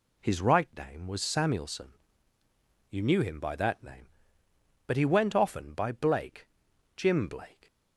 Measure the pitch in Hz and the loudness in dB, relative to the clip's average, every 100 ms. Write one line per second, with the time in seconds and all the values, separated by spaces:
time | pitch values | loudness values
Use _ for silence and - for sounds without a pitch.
0 | _ _ - 87 101 170 156 - 73 73 | _ _ -2 0 4 4 2 -12 -14 -12
1 | 90 98 - 151 156 101 71 - 65 _ | -8 -6 -2 0 0 0 -4 -12 -14 _
2 | _ _ _ _ _ _ _ _ _ 98 | _ _ _ _ _ _ _ _ _ -2
3 | 110 190 107 78 78 73 107 - 69 67 | 2 2 2 -4 -6 0 0 -2 -12 -18
4 | 65 _ _ _ _ _ _ _ - 127 | -20 _ _ _ _ _ _ _ -4 0
5 | 143 190 214 202 202 - 71 76 110 120 | 4 4 4 2 2 -2 -10 -4 -4 0
6 | 156 131 69 - - _ _ _ _ - | 0 0 -2 -16 -20 _ _ _ _ -2
7 | 185 175 87 73 - _ _ _ _ | 2 2 0 -8 -14 _ _ _ _